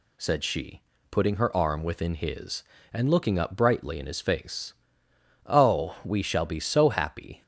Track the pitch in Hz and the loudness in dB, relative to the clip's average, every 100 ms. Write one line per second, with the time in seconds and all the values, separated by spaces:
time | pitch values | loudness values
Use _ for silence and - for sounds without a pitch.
0 | _ _ - 78 - 80 - - _ _ | _ _ -4 -2 -2 -6 -8 -14 _ _
1 | _ - 98 98 117 92 78 76 82 85 | _ 0 0 2 0 2 0 0 -4 -2
2 | 85 80 85 - - - _ - _ - | -4 -2 -4 -6 -10 -12 _ -20 _ -2
3 | 131 170 120 92 82 95 120 120 67 82 | 2 2 2 0 -2 2 2 2 -4 -8
4 | 69 73 - 85 - - - _ _ _ | -8 -4 -2 -2 -4 -12 -12 _ _ _
5 | _ _ _ _ - 143 127 82 82 - | _ _ _ _ 2 6 6 4 -2 -8
6 | 82 104 - 90 80 82 - 151 151 104 | -4 -2 0 -2 -2 -4 0 4 4 2
7 | 78 - - - | -4 -6 -16 -20